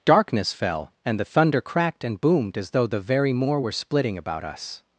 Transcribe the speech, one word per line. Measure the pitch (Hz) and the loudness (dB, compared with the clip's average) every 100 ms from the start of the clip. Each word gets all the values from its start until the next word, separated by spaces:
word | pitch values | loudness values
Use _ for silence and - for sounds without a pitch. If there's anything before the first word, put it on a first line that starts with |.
Darkness | - 175 214 110 95 | 6 6 4 -2 -2
fell, | - 98 80 - _ | -4 -4 -4 -8 _
and | 127 107 | -4 -2
the | |
thunder | 104 156 160 139 | 2 4 4 2
cracked | - 175 170 - | -2 -2 -2 -4
and | 120 104 | -8 0
boomed | 151 175 104 107 | 2 2 0 -6
as | 95 | -2
though | 131 117 | -2 0
the | 104 | -2
very | 95 135 139 | -2 0 0
moor | 123 131 147 | 0 0 -2
were | 120 | -2
splitting | - - 143 123 92 | -6 -2 0 0 -4
about | 82 80 78 | -6 -6 -8
us. | 73 - - _ | -12 -16 -18 _